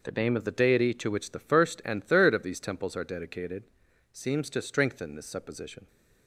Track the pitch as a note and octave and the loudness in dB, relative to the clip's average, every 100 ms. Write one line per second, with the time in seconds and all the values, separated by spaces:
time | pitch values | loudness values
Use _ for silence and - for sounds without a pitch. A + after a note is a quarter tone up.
0 | - - A2+ A#2+ G#2 F#2+ B2+ B2 A#2+ A#2 | -4 -2 0 0 -2 2 4 6 2 0
1 | A#2 G#2 - - - D#3 E3 - - G#2 | -4 -4 -6 -14 2 4 4 -2 -6 -6
2 | - F3 F3+ G#2+ F#2 F#2 - F#2 F#2 F#2 | 2 6 6 4 -2 -6 -6 -6 -6 -6
3 | E2+ F2+ E2 - F2 F#2+ G#2+ _ _ _ | -6 -6 -8 -8 -8 -8 -12 _ _ _
4 | _ - B2+ D3 D3 B2+ - - C3+ - | _ -8 -4 -2 -2 -6 -2 2 2 0
5 | D#2+ D2 - F#2 - D2+ D#2 - - _ | -10 -10 -8 -10 -10 -12 -12 -14 -20 _
6 | _ _ | _ _